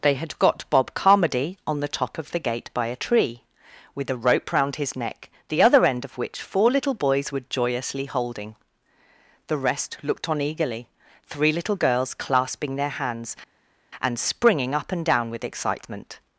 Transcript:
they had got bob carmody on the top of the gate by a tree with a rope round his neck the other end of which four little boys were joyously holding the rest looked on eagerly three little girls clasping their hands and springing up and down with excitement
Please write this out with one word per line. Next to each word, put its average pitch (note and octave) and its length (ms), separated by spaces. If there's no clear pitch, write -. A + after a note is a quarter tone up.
they C#3+ 140
had D3 240
got - 320
bob C3 220
carmody F3+ 720
on D3 120
the C#3+ 80
top - 300
of - 140
the F3 80
gate A#2+ 340
by A#2 140
a A#2+ 80
tree C#3 480
with C3+ 160
a C3 80
rope D3+ 340
round C#3+ 260
his C#3+ 180
neck - 340
the D#3 120
other A#3+ 240
end B2 180
of - 140
which - 240
four G#3+ 300
little C4+ 240
boys C#3 360
were C3+ 140
joyously B2 600
holding A#2+ 500
the D#3 100
rest C3+ 440
looked - 260
on D#3 140
eagerly C#3+ 460
three D3+ 260
little E3+ 240
girls C3 400
clasping C3+ 600
their C#3+ 200
hands A#2 380
and A#2+ 160
springing C#3+ 560
up D3 180
and E3+ 140
down A#2+ 240
with A2+ 140
excitement - 760